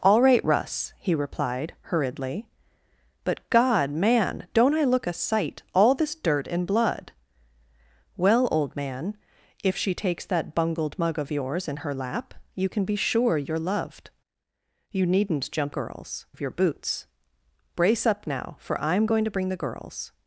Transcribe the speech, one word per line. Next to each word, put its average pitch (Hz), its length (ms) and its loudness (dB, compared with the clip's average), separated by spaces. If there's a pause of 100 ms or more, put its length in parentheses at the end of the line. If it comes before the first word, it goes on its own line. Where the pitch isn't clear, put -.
"All 214 180 8
right, 262 220 6
Russ," - 540 -2
he - 160 0
replied 143 680 -2
hurriedly. 139 680 -2 (760)
"But, - 280 -4
God, 233 400 4
man, 202 640 0
don't 254 180 6
I 311 100 2
look 254 220 2
a 170 80 -2
sight! - 480 -4 (140)
All 214 180 6
this 302 220 -2
dirt 147 320 0
and 175 180 -2
blood!" 202 460 -2 (1040)
"Well, 214 320 4
old 147 260 0
man, 143 400 -4 (480)
if 185 140 0
she 190 160 -2
takes 175 320 -4
that 165 300 -2
bungled 160 420 0
mug 165 220 -2
of 143 100 -4
yours 143 380 -4
in 143 100 -6
her 143 160 -6
lap, 131 400 -6 (220)
you 190 120 0
can 196 160 -2
be 202 120 0
sure 226 420 0
you're 151 220 -2
loved. 175 500 -4 (800)
You 185 160 0
needn't 180 460 0
jump 147 240 -4
girls - 600 -10
of - 100 -16
your 135 100 -4
boots! - 560 -2 (680)
Brace 196 280 2
up - 220 0
now, 143 320 -4
for - 220 -6
I'm 185 260 2
going 220 160 0
to 214 80 -2
bring 185 160 -2
the 185 100 -4
girls." - 560 -8 (140)